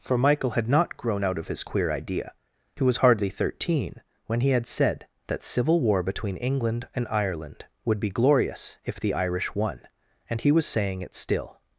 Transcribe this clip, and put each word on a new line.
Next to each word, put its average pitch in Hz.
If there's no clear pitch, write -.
For 127
Michael 135
had 110
not 147
grown 104
out 92
of 80
his -
queer 90
idea. 76
He -
was 127
hardly 104
thirteen -
when 117
he 135
had 123
said -
that -
civil 156
war 104
between 95
England 120
and 120
Ireland 90
would 107
be 107
glorious 117
if -
the 104
Irish 90
won, 98
and 113
he 147
was 156
saying 95
it -
still. -